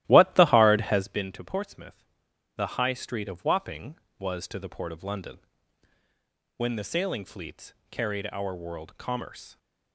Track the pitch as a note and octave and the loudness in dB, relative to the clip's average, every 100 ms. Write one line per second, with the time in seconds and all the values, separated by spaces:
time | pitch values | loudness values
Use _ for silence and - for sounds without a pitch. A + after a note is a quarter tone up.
0 | - C3+ F#3 - E3+ A#2 A2 G#2+ G#2+ G2+ | 10 8 10 6 6 8 8 6 2 -2
1 | F#2+ G#2+ F#2+ - F2+ F#3+ G3+ - D#2+ _ | -2 -8 -8 -12 -8 -8 -8 -16 -18 _
2 | _ _ _ _ _ - G2 - B2+ B2 | _ _ _ _ _ -6 -6 -2 -2 -2
3 | - A#2 G#2 F2+ C#3+ F#3+ - D#2 G2+ E3 | -6 -8 -6 -4 -2 -2 -2 -12 -12 -16
4 | _ _ F#2+ F2+ - G2 F2 - F2 D#2+ | _ _ -6 -6 -8 -10 -10 -8 -10 -8
5 | F#2+ G2+ E2+ B1+ _ _ _ _ _ _ | -8 -8 -8 -16 _ _ _ _ _ _
6 | _ _ _ _ _ _ A#2+ A2+ G#2 E3+ | _ _ _ _ _ _ -4 -4 -4 -4
7 | F#3+ A#2+ G2 G2+ D#2+ - - _ _ - | -4 -6 -10 -12 -12 -14 -20 _ _ -6
8 | A2 G2+ G2 G2+ G2 F2+ E2+ E2+ D#2+ - | -4 -4 -6 -6 -6 -6 -8 -10 -12 -12
9 | - B2 F#2+ - - - _ _ _ | -6 -6 -8 -16 -20 -20 _ _ _